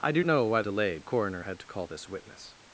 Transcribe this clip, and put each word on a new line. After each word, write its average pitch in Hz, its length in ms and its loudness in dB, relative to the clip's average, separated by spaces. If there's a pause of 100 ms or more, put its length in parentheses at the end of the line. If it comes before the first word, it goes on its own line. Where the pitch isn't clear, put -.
I 151 80 2
do 160 140 4
know 151 200 4
why 110 160 4
delayed 101 480 0
coroner 95 400 0
had 92 180 -8
to - 60 -16
call 92 200 -6
this 78 220 -12
witness. - 480 -12 (200)